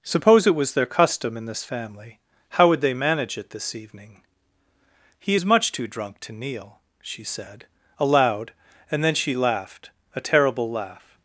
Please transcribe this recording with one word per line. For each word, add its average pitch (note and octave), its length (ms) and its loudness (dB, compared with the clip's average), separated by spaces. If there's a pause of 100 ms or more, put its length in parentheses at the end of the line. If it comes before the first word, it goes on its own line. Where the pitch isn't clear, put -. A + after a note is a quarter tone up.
Suppose G#3+ 440 4
it F3+ 80 4
was C#3+ 180 -4
their B2+ 140 0
custom A#2+ 500 0
in A2+ 80 -12
this A2+ 180 -8
family, A2 560 -12 (300)
how F3 180 6
would D#3+ 140 2
they C3+ 120 0
manage C#3 440 -2
it A2 140 -12
this - 240 -10
evening? G#2 460 -18 (1000)
"He G3 160 0
is F#3 120 2
much A3 280 2
too A#2 160 -8
drunk G#2 320 -10
to - 120 -14
kneel," A2 460 -12 (240)
she - 220 -14
said, G#2 400 -14 (340)
aloud, B2+ 540 2 (400)
and D3+ 100 -2
then D#3+ 120 2
she D3 220 -2
laughed, A2+ 560 -4 (220)
a C3 60 -6
terrible C3 500 2
laugh. G2 440 -10 (100)